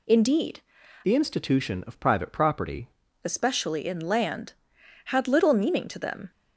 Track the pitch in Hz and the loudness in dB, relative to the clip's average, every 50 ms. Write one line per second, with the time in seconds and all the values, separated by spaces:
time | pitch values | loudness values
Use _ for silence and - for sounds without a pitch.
0 | _ - 226 233 214 247 285 330 240 - - - _ _ _ _ - - - - | _ 4 4 6 6 4 2 2 0 -4 -8 -14 _ _ _ _ -20 -20 -20 -4
1 | - 185 226 285 311 - - 156 - - 135 135 - - 101 92 - - - _ | 0 2 2 2 2 0 -2 -6 0 2 2 2 2 -2 -6 -6 -6 -10 -16 _
2 | - 135 110 92 85 - - - 156 156 143 - 92 78 76 71 120 - _ _ | 0 2 2 2 -2 -6 -2 0 0 0 0 -2 -6 -6 -6 -10 -10 -14 _ _
3 | _ _ _ _ _ - - - - 254 262 - - 170 160 151 - 170 185 170 | _ _ _ _ _ -8 -6 -2 -2 -2 -2 -2 -4 -4 -6 -4 -4 -6 -6 -6
4 | 160 170 202 233 214 160 - - - - - _ _ _ _ _ _ - - - | -4 -2 0 0 0 -2 -4 -8 -10 -16 -20 _ _ _ _ _ _ -20 -20 -20
5 | _ - - 262 262 254 254 311 370 320 262 202 202 277 359 - - - - - | _ -2 -2 -2 2 4 4 4 6 6 4 4 2 0 -2 -2 -4 -8 -10 -8
6 | - - - - - 180 _ _ _ _ _ | -8 -8 -8 -10 -14 -18 _ _ _ _ _